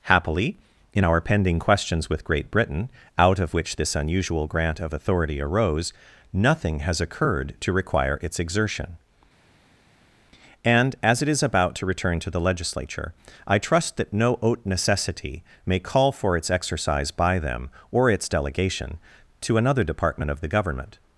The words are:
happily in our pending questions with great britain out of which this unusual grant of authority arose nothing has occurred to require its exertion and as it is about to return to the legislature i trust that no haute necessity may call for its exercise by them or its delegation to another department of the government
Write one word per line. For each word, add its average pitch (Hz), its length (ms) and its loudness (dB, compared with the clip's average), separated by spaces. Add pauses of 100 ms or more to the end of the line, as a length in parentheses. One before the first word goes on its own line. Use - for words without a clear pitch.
happily 90 540 2 (360)
in 101 100 4
our 85 200 4
pending 92 380 2
questions 85 500 0
with 78 160 -2
great 71 260 -2
britain 104 380 -2 (280)
out 92 220 6
of 87 160 -2
which - 240 -2
this - 180 -2
unusual 80 520 -2
grant 80 320 -2
of 80 140 -6
authority 78 480 -2
arose 82 500 0 (400)
nothing 95 500 0
has 82 200 -2
occurred 80 600 -2
to 98 120 -2
require 71 480 0
its - 180 -6
exertion 90 580 -4 (1700)
and 120 380 4
as 120 200 4
it 143 60 0
is 151 140 0
about 98 340 2
to - 100 -6
return 90 340 0
to - 100 -6
the 85 120 -2
legislature 85 720 -4 (340)
i 101 100 4
trust - 400 0
that - 160 -4
no 117 240 2
haute 117 280 0
necessity 92 760 -2 (220)
may 92 140 2
call 135 320 2
for 90 260 0
its 80 140 -2
exercise 78 580 -2
by 90 300 0
them 64 320 -6 (200)
or 123 200 4
its - 180 -2
delegation 73 680 -2 (420)
to 113 160 0
another 123 260 2
department 78 460 -2
of 71 120 -4
the 80 60 -6
government 85 520 -4 (180)